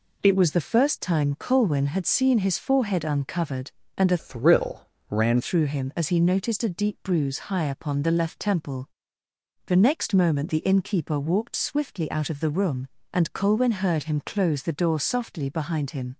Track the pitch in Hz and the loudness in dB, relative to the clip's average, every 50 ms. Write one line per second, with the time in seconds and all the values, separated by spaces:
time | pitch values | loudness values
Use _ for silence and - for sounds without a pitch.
0 | _ _ _ _ - 196 190 190 185 160 - 170 - - - 226 269 294 - - | _ _ _ _ 2 4 4 6 2 2 2 -2 -2 2 2 2 2 2 -2 -6
1 | - - 170 156 147 143 143 _ - - 254 269 233 175 147 139 139 143 147 190 | -2 -2 0 0 2 0 -2 _ -2 0 2 2 2 2 2 0 0 0 -2 -2
2 | 175 - - - 262 262 254 220 185 196 185 - - - 269 269 233 202 196 170 | -2 -2 -2 0 2 2 2 2 0 0 -2 -4 -2 0 0 0 0 0 -2 -2
3 | - 156 147 143 139 - - 175 165 - 139 131 127 - _ - - - _ - | -2 -2 -2 -2 -2 -4 -4 -4 -4 -2 -4 -6 -6 -10 _ -20 -20 -18 _ 0
4 | 190 180 180 170 - - - 117 117 160 170 101 - - - - - _ _ _ | 2 2 2 0 -2 -10 -10 2 6 6 6 6 4 -4 -8 -12 -16 _ _ _
5 | _ _ 107 107 110 117 120 120 - - - 170 156 139 147 139 131 131 - 175 | _ _ -2 0 2 2 2 0 0 0 0 0 0 0 -2 -4 -4 -4 -4 -4
6 | 160 - 180 170 170 175 185 190 - 240 214 - - 202 175 - 202 208 - _ | -2 0 2 2 2 2 2 0 -2 -4 -4 -2 -4 -4 -4 -2 -4 -4 -4 _
7 | _ - 180 160 143 139 135 - - - 196 185 160 143 139 _ - 151 139 143 | _ -2 0 0 0 -2 -4 -8 -8 -4 -4 -2 -2 -2 -4 _ -4 -2 -2 0
8 | 143 165 170 170 165 165 - _ - 208 196 165 - 143 135 127 135 _ _ _ | 0 0 0 0 0 -2 -6 _ -2 -2 -2 -2 -2 -6 -8 -8 -8 _ _ _
9 | _ _ _ _ _ _ _ _ _ _ _ _ _ - 180 185 196 262 330 _ | _ _ _ _ _ _ _ _ _ _ _ _ _ 2 4 6 6 4 4 _
10 | - - - 185 180 170 151 143 139 - 160 160 - 190 190 196 - - - 175 | -4 0 2 2 4 4 2 0 0 -2 -2 -2 0 2 0 0 0 0 -2 -2
11 | 147 - 156 143 139 156 175 208 233 - - - - - - 294 285 - _ - | 0 0 -4 -2 0 0 0 -2 -2 -4 -8 -8 -8 -4 -4 -4 -4 -4 _ -6
12 | 160 - - 156 147 - 147 143 165 151 147 180 202 170 135 127 131 - - - | -6 -4 -2 -4 -4 -4 -4 -2 -2 -2 0 0 0 0 -2 -4 -6 -10 -14 -20
13 | - _ - 180 165 - _ - 202 202 214 220 254 247 214 185 190 185 170 156 | -20 _ 0 0 0 0 _ -2 0 0 2 2 2 0 0 0 0 0 0 0
14 | - 156 151 147 - - - 208 190 170 151 139 - 170 151 - 180 165 160 151 | 0 -2 -2 -2 -4 -4 -2 0 2 2 0 0 -2 -6 -2 0 0 0 0 0
15 | - - - 247 233 - - 175 139 139 - 165 143 156 170 156 143 135 - 135 | -2 -2 -4 -4 -4 -6 -6 -6 -6 -4 -4 -4 -4 -2 -2 -2 -2 -4 -4 -6
16 | 127 127 131 | -6 -6 -6